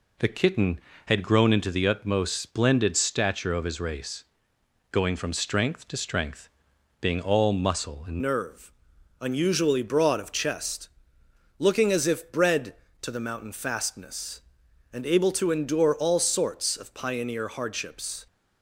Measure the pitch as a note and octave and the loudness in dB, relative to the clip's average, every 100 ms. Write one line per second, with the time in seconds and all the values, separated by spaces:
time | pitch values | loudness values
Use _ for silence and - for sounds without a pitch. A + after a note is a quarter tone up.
0 | _ _ A2+ - F#3 F#3 F#2+ E2+ - - | _ _ -2 2 2 4 0 0 -8 -20
1 | - G#2+ F2+ A2 A2+ G#2+ F#2 F2+ F#2+ G#2 | 0 0 6 6 8 6 2 2 2 2
2 | G2+ G2 F2+ - - A2 B2 C3 G#2 E2+ | 0 0 0 -4 -6 0 4 4 4 2
3 | - - G2+ F#2 F#2 E2+ E2+ D#2 E2+ D2 | -2 0 -2 -2 -2 -2 -2 -4 -6 -6
4 | - - _ _ _ _ _ _ _ G2+ | -10 -14 _ _ _ _ _ _ _ 0
5 | F#2 F2+ F2 E2+ - G#2 B2 E3 - C3+ | 0 -2 -4 -4 -2 0 0 -4 -12 -10
6 | - F2+ D2+ - - _ _ _ _ _ | -4 -4 -4 -10 -20 _ _ _ _ _
7 | F#2 F2 F#2 G#2 G#2+ G2 F#2 F2 - D2 | -2 -2 2 4 4 2 0 -2 -6 -12
8 | E2+ E2+ C3+ C3 F2 - - _ _ _ | -8 -4 -2 -2 -6 -14 -20 _ _ _
9 | _ _ B2+ C3 F3+ E3 D#3+ C3 G#2+ C#3+ | _ _ -6 0 0 2 2 2 0 2
10 | D#3+ A#2 G2 - D3+ G2+ - - - _ | 2 2 -4 -4 -4 -4 -8 -10 -14 _
11 | _ _ _ _ _ _ F3+ G3 G#3+ F#3+ | _ _ _ _ _ _ 0 4 2 2
12 | D3 D#3+ - D3+ F3+ D#3+ A#2 - _ _ | 2 -2 -2 2 2 2 -2 -16 _ _
13 | - A#2+ A#2 A#2 A2 - C3+ A2+ - - | -10 -6 -6 -8 -10 -8 -6 -4 -6 -8
14 | F2+ - - - _ _ _ _ _ A#2+ | -14 -12 -12 -14 _ _ _ _ _ -10
15 | C3 F3+ F#3 F#3 F#3 D#3 C#3+ D#3 D#3+ D3+ | 0 2 2 0 0 0 0 2 4 4
16 | D#3+ F3 - - C3+ - - - G2 - | 2 2 2 0 -2 -2 -6 -6 -10 -8
17 | B2+ B2 A#2+ A#2 A2 - A#2+ - - - | -6 -4 -4 -6 -6 -6 -6 -6 -10 -10
18 | - - - _ _ _ | -10 -10 -16 _ _ _